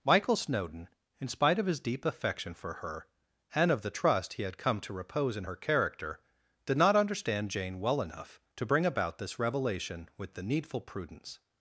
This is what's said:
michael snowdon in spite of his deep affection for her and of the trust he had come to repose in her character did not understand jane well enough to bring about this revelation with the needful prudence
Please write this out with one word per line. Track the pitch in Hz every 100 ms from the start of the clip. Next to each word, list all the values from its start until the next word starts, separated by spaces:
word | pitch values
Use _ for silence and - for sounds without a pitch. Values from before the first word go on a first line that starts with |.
michael | 135 185 233
snowdon | 113 - 117 87 82 85 _ _ _
in | 131
spite | - 147 180
of | 190
his | 147
deep | 117 127 156
affection | - 107 - -
for | 87 92
her | - 82 78 - _ _ _ _
and | 151 175
of | 127
the | 101
trust | - 170 104 -
he | -
had | 98 -
come | 135 107
to | -
repose | 95 92 151 139 104
in |
her | 95
character | 90 - 151 95 - 78 76 _ _ _ _ -
did | 139
not | 180
understand | 208 208 202 - 104 104
jane | 101 92 92
well | 127 143
enough | 85 - - - _ -
to |
bring | 117 143
about | 180 120 85 -
this | 98 -
revelation | 117 135 127 95 - 85 85 -
with | 98
the | -
needful | 95 151 143 120
prudence | - 101 82 - - - _ _